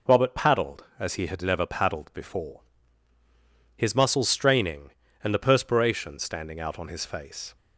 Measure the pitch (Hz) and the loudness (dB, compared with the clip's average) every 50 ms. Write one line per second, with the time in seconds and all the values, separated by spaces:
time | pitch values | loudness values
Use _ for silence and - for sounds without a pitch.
0 | _ - 127 123 127 127 - - - 151 139 98 80 69 69 - - _ _ - | _ 6 6 6 6 2 -2 0 2 4 4 4 0 -4 -6 -18 -20 _ _ -8
1 | 104 90 - - 92 80 92 87 90 92 92 85 87 - - - 101 92 87 78 | -6 -6 -4 -4 -4 -6 -6 -4 0 -2 0 0 0 -4 -2 0 0 0 0 -4
2 | 76 - _ - - - - 95 80 73 - - _ _ _ _ _ _ _ _ | -10 -12 _ -14 -14 -8 -8 -8 -8 -8 -14 -18 _ _ _ _ _ _ _ _
3 | _ _ _ _ _ _ _ _ _ _ _ _ _ _ _ - 120 110 98 127 | _ _ _ _ _ _ _ _ _ _ _ _ _ _ _ -4 -2 0 4 4
4 | 135 127 - 143 117 - - - - 139 135 127 101 85 76 71 71 69 _ _ | 2 4 2 0 0 0 -2 2 4 4 4 4 2 -2 -6 -8 -16 -20 _ _
5 | _ _ _ _ - 107 104 104 - 131 135 123 - - 123 113 117 117 110 - | _ _ _ _ -4 -2 -2 0 4 4 4 4 4 0 2 2 2 2 0 -2
6 | - 78 73 71 - - - 82 80 80 80 80 80 78 78 - 82 76 82 80 | -8 -12 -12 -10 -10 -8 -8 -8 -8 -10 -8 -8 -8 -8 -8 -8 -12 -12 -10 -12
7 | - - - 82 71 69 - - - - - _ _ _ _ | -10 -10 -10 -12 -12 -14 -16 -16 -16 -16 -18 _ _ _ _